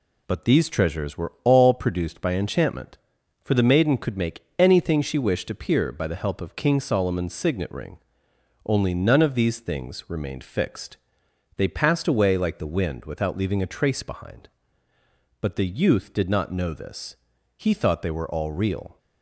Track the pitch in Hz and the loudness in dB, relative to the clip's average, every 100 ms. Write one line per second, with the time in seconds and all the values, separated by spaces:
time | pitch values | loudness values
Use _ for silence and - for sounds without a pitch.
0 | _ _ - 90 - 139 160 - 87 76 | _ _ -6 -2 4 4 4 0 0 0
1 | 73 - 82 _ 120 127 127 123 120 87 | -6 -6 -8 _ 4 6 6 4 -2 -2
2 | 82 - 92 92 101 - 160 64 - - | -4 -4 -2 -2 0 0 0 -2 -14 -18
3 | _ _ _ _ - 127 120 143 156 131 | _ _ _ _ -2 2 6 6 4 0
4 | - 95 85 - _ - 185 185 - 151 | -2 -4 -4 -6 _ 4 6 6 4 0
5 | 143 147 113 92 - 104 - 147 73 65 | 0 -2 0 -2 -4 -8 -2 0 0 -4
6 | 80 82 104 90 85 - 147 143 - 104 | -6 -4 -4 -4 -10 -4 0 0 0 -2
7 | 90 90 90 - 170 117 80 65 50 - | 0 -2 -6 -4 -4 -2 -8 -8 -12 -16
8 | _ _ _ _ _ _ - 107 95 90 | _ _ _ _ _ _ -2 0 2 0
9 | 98 139 160 123 117 113 - 73 62 - | 2 4 4 2 0 -2 -6 -6 -6 -14
10 | - 85 71 67 - - - - - - | -10 -8 -6 -10 -8 -4 -4 -6 -16 -18
11 | _ _ _ _ _ - 98 - 151 170 | _ _ _ _ _ -4 -4 0 0 0
12 | - 120 98 92 87 - 78 87 87 62 | 0 2 2 2 -2 -4 -6 -2 -2 -4
13 | 76 73 95 90 95 98 92 - 143 127 | -10 -4 -4 -2 -2 -2 -4 -2 -2 -2
14 | - - - - - _ _ _ _ _ | -10 -14 -16 -18 -20 _ _ _ _ _
15 | _ _ _ _ 104 98 92 101 190 107 | _ _ _ _ -4 -2 -2 2 4 4
16 | - - 90 101 - 92 87 76 - - | 0 -4 0 0 0 -4 -4 -6 -12 -14
17 | - - _ _ _ _ 214 208 104 85 | -16 -18 _ _ _ _ -2 2 2 0
18 | 87 80 82 80 78 76 107 78 - - | -2 -4 -4 -4 -4 -2 -2 -2 -8 -20
19 | _ _ | _ _